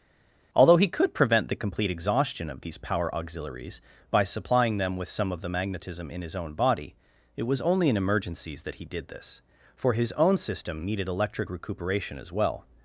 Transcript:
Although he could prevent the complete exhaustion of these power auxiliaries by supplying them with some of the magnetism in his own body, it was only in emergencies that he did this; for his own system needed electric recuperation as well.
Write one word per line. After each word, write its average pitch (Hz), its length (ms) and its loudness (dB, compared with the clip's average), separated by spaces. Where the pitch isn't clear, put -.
Although 143 220 10
he 185 120 6
could - 260 0
prevent 113 340 4
the 104 80 -2
complete 104 340 -2
exhaustion 90 600 0
of 65 100 -10
these 80 160 -8
power 87 380 -2
auxiliaries 80 680 -8
by 104 140 4
supplying 117 520 2
them 95 200 0
with 90 120 -4
some 98 240 0
of 87 80 -6
the 92 80 -6
magnetism 90 640 -4
in 87 120 -8
his 85 140 -6
own 82 180 -6
body, 104 400 0
it 120 80 -4
was 131 180 0
only 180 260 2
in 117 80 4
emergencies 95 680 -2
that 78 100 -6
he - 100 -12
did 80 240 -8
this; - 320 -14
for 123 200 0
his 113 180 0
own 180 240 4
system 85 480 -4
needed 98 240 -2
electric 101 420 -2
recuperation 92 680 -4
as 62 140 -14
well. 90 320 -2